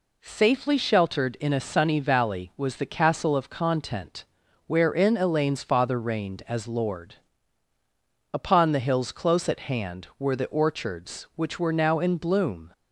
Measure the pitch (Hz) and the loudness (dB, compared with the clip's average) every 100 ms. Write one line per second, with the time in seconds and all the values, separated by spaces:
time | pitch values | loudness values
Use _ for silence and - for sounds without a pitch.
0 | _ _ - - 220 262 - 294 - 202 | _ _ -20 2 2 4 0 0 4 4
1 | 170 - 131 - 147 139 - 175 160 151 | 4 0 -2 -2 -2 -2 0 0 2 0
2 | 139 131 113 95 90 - 135 - 139 - | 2 2 2 -2 -8 -6 -6 -4 -8 2
3 | 160 160 165 143 - - 165 160 - 104 | 2 2 0 0 -2 -4 -2 -2 -4 -8
4 | - - - _ _ _ - 165 165 - | -8 -16 -18 _ _ _ -2 2 2 4
5 | 202 226 180 160 143 139 - 127 123 123 | 2 4 2 2 2 0 2 2 2 0
6 | 117 110 101 95 - 117 113 117 110 90 | -2 -4 -4 -10 -6 -6 -4 -4 -2 -4
7 | 85 - _ _ _ _ _ _ _ _ | -12 -20 _ _ _ _ _ _ _ _
8 | _ _ _ - - 180 160 147 123 127 | _ _ _ -10 2 4 4 2 0 0
9 | 123 - 170 170 - - - 127 95 90 | -2 -4 0 0 0 -4 -4 -4 -4 -10
10 | - _ 139 131 127 151 156 - 110 87 | -14 _ -4 -2 -2 0 0 -2 -8 -8
11 | 87 - - - 160 - 170 160 156 160 | -12 -16 -14 -6 -6 -2 -2 2 2 2
12 | 180 175 165 196 165 85 82 _ _ | 0 -2 0 0 0 -4 -12 _ _